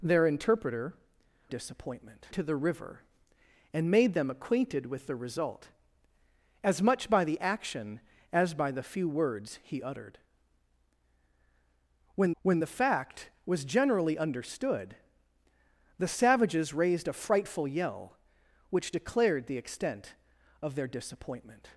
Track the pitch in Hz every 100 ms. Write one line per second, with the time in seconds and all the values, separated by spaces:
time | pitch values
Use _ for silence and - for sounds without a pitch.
0 | 170 170 165 147 - 226 135 117 135 -
1 | _ _ _ _ _ 120 - - - 123
2 | 110 107 - - 151 147 160 - - -
3 | _ _ _ _ _ _ _ 160 165 208
4 | 247 175 135 131 - 240 247 143 127 127
5 | - 127 123 147 147 98 - _ _ _
6 | _ _ _ _ _ _ 196 175 208 254
7 | - 214 160 151 185 214 - 135 104 107
8 | _ _ _ 170 180 151 139 131 - 190
9 | 175 147 151 107 107 - - 139 127 135
10 | 107 - _ _ _ _ _ _ _ _
11 | _ _ _ _ _ _ _ _ _ _
12 | _ - 190 165 190 170 160 - 262 156
13 | - - - _ - 175 139 196 277 208
14 | 160 151 156 123 - - 269 139 95 -
15 | _ _ _ _ _ _ _ _ _ -
16 | 175 - 240 262 214 165 156 151 175 170
17 | 151 - - 202 196 - 143 147 170 95
18 | 92 _ _ _ _ _ _ 185 - 175
19 | - 240 233 147 120 131 - - 170 101
20 | - - _ _ _ _ 156 139 131 120
21 | - - - 123 110 107 -